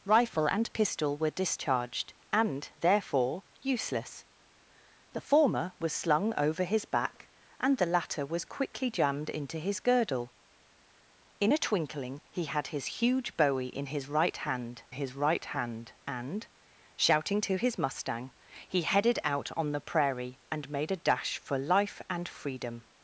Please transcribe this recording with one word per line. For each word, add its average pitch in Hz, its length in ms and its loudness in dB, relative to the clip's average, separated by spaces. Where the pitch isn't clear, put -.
Rifle 208 440 4
and 220 240 0
pistol 151 420 0
were 156 140 0
discharged, - 840 -2
and, 196 360 0
therefore, 165 640 2
useless. - 640 -4
The 160 80 -6
former 185 580 4
was 165 140 -2
slung 170 420 2
over 156 280 0
his 196 220 0
back, - 440 -2
and 269 180 2
the 180 80 4
latter 165 400 0
was 160 200 -4
quickly - 440 -4
jammed 147 400 0
into 151 300 -6
his 190 200 -2
girdle. 214 540 0
In 208 120 4
a 302 80 4
twinkling 147 720 -2
he 170 160 -4
had 147 220 -2
his - 320 -6
huge 247 360 0
bowie 135 400 2
in 147 100 -2
his 139 220 -4
right 151 280 2
hand 123 560 -4
his 131 240 -6
right 147 300 0
hand, 117 500 -6
and, 139 400 -6
shouting 165 460 2
to 190 140 0
his 226 200 0
mustang, 131 560 -4
he 180 140 0
headed 202 420 2
out 143 340 -2
on 151 140 -2
the 147 80 -2
prairie, 127 580 0
and 147 180 -6
made 147 220 -2
a 185 100 -4
dash - 380 0
for 139 180 -2
life 180 500 0
and 175 200 -4
freedom. 123 560 -6